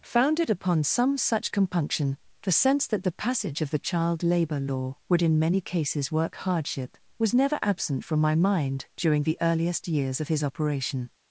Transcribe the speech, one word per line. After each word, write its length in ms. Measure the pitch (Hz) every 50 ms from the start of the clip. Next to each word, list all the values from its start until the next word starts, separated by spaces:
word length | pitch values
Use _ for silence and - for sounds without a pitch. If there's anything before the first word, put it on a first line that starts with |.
Founded 480 | - - - 240 254 294 320 311 330 -
upon 340 | 196 - - 185 170 156 151
some 320 | - - - 240 269 277
such 340 | 269 - - 233 - - -
compunction, 640 | - 208 196 185 - 175 143 151 - - 147 135 139 - - - - -
the 100 | - 190
sense 360 | 170 - - 262 277 285 -
that 160 | - 220 190 185
the 80 | 180
passage 500 | - - - 226 254 - - 170 143 -
of 80 | 160 143
the 100 | - 147
child 440 | - - - 170 165 170 170 160 175
labor 360 | 170 175 175 165 151 156 139
law 380 | 139 135 135 131 131 131 139 _ _
would 140 | _ 185 165
in 160 | 170 160 160
many 240 | 156 160 165 180 196
cases 500 | - - - 175 151 - - 147 139 -
work 240 | 156 156 160 160 -
hardship, 600 | - - 190 180 165 147 - - 135 127 - - _ _ - _ _
was 160 | 226 202 240
never 240 | 247 269 277 294 -
absent 420 | - 208 190 - - - 139 127 -
from 160 | - 160 151
my 140 | 156 151 156
mind 540 | 160 175 202 202 170 139 135 135 135 - _ _
during 260 | - - 160 151 147 143
the 140 | 156 156 -
earliest 460 | 170 165 165 165 165 175 170 - -
years 320 | 180 160 147 135 135 131 -
of 80 | 151
his 160 | - 160 143 147
operation. 680 | 139 _ - 156 151 147 135 - - - 127 123 123 _ _ _ _